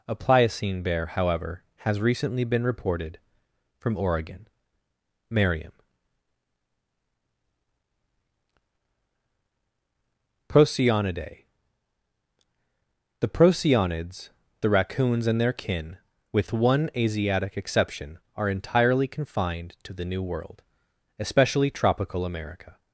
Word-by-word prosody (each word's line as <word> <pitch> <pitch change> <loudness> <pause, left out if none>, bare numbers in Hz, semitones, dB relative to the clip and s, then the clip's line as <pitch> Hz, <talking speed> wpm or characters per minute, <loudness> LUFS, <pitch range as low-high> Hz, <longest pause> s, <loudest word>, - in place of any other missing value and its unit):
A 115 - -4
Pliocene 110 -6 +3
bear, 85 -2 -2
however, 85 -1 -3
has 105 -1 -2
recently 125 +2 0
been 120 0 0
reported 90 -9 -4 0.6
from 110 - -3
Oregon 95 +3 -4 0.8
(Merriam). 90 -8 0 4.7
Procyonidae. 120 - +3 1.8
The - - 0
procyonids, 110 - +3 0.3
the 110 - +2
raccoons 115 +4 +1
and 115 0 +2
their 120 +2 +2
kin, 90 -5 -7 0.3
with 105 -2 -1
one 130 +7 +3
Asiatic 105 -4 -1
exception 75 +5 -2 0.2
are 105 -1 -2
entirely 120 +7 +2
confined 90 - -6
to - - -13
the 90 -2 -8
New 95 +1 -4
World, 90 -1 -9 0.6
especially 140 +1 +3
tropical 95 -5 -1
America. 80 -4 -10
100 Hz, 85 wpm, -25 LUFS, 90-120 Hz, 4.7 s, Pliocene